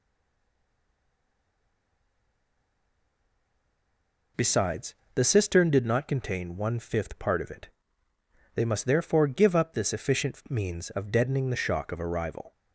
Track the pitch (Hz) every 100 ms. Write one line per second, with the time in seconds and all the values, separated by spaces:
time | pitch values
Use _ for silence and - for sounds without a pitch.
0 | _ _ _ _ _ _ _ _ _ _
1 | _ _ _ _ _ _ _ _ _ _
2 | _ _ _ _ _ _ _ _ _ _
3 | _ _ _ _ _ _ _ _ _ _
4 | _ _ _ - 120 120 92 80 - -
5 | _ - 123 208 208 185 170 143 117 120
6 | - - - 92 87 90 107 117 - 113
7 | - - - 87 73 - - _ _ _
8 | _ _ _ _ _ - 113 104 120 151
9 | - 160 147 127 208 170 160 - 104 107
10 | - 131 139 - - 127 95 85 - 98
11 | 101 113 123 135 131 120 - 82 71 82
12 | 85 85 82 - - _ _